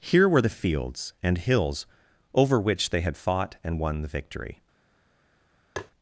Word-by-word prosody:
Here 180 +4 +6
were 155 -8 +6
the 115 -2 +3
fields 75 -12 -4
and 90 0 +1
hills 85 - 0 0.5
over 135 -1 +5
which 100 -2 0
they 90 - 0
had 85 -3 -3
fought 95 +2 -2
and 80 0 -4
won 75 -1 -3
the 75 - -7
victory. - - -10
90 Hz, 150 wpm, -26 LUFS, 80-120 Hz, 0.5 s, Here